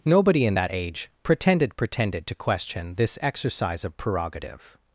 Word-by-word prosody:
Nobody 175 - +6
in 100 - +1
that 90 -1 +1
age 90 -3 -5
pretended 165 -2 +3
pretended 115 -3 -2
to - - -4
question 85 +1 -4
this 115 0 +1
exercise - - -2
of - - -7
prerogative. 85 -1 -6
115 Hz, 145 wpm, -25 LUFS, -, -, Nobody